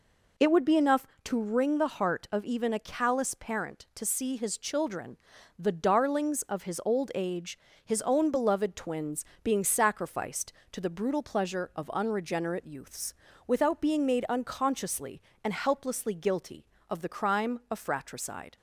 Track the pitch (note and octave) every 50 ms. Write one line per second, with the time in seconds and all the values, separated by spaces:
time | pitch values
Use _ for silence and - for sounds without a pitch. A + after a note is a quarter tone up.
0 | _ _ _ _ _ _ _ _ C#4 D#4 D#4+ E4+ B3+ D#4 D#4 D#4+ D4 C#4 C4+ C4
1 | - - _ _ _ - C4 A#3 G#3+ G#3 A3 B3 C4 C#4+ D4+ D4 D#4 C4+ - -
2 | G3+ F3+ E3 - - - - G#3 G#3 - A#3+ A#3 A#3 A#3 A3 G#3+ _ - - -
3 | B3 A#3+ B3+ C4+ C4 - - _ - - A3 G#3+ F3 - - _ - _ _ -
4 | A3+ - - - C4+ B3+ C4 A3 A#3+ G#3 - - - - - C#4+ D#4+ C4 G3 D#3+
5 | A#2+ B2 B2 _ _ _ - - - - _ - F3 G#3 F3+ E3 - F#3+ G3 A3+
6 | C4 C#4+ C#4+ D4 D4 D4+ D4 - - - G3+ F#3+ - G3 E3+ - - G#3+ A3+ C4
7 | C#4 - - - F#3 F3+ F3+ F3 F3 - - _ _ _ - _ _ - A3 G#3
8 | - - B3+ D4 D#4+ D#4 C4+ C4+ A#3+ G#3+ G3 F#3+ G#3+ G3+ - - - E3+ D#3+ D#3
9 | D3+ D3+ D3+ - - - - - _ A3+ G#3+ G3+ F#3+ - - - A3 G#3 - -
10 | F#3 - - - - - D3+ - - - _ - _ _ - - F3+ F3 E3+ F3
11 | G#3 C4 C#4+ D4 B3 - - G#3 F#3+ F3+ F#3 F#3 F3+ - _ - D#3 - - F#3
12 | G#3 A3+ G#3+ G3+ E3+ - F3+ E3 E3+ E3+ F3 F#3 _ D#3 D3+ C3+ - - - -
13 | - - - _ - - - - _ - B3 A#3 D4 D4+ E4 - - D4+ D#4 D4+
14 | C#4+ C4 B3 B3 A3 - A#3+ B3+ A#3+ - - - C4 C4+ C4+ - - F3+ - -
15 | D3 - - - _ _ _ _ - G#3+ F3+ - - C#4 C#4+ C#4 - B3+ B3 -
16 | - A3+ G3+ E3 D#3 G3+ F#3+ E3+ - - - D#2+ _ _ _ _ _ _ - E3+
17 | E3+ E3+ - - A3 G3+ G3 G#3 A3 A#3 B3 A#3+ _ _ A3 - - - C#3+ C3+
18 | - - - C3 - - - F#2 C#2+ C#2+ - _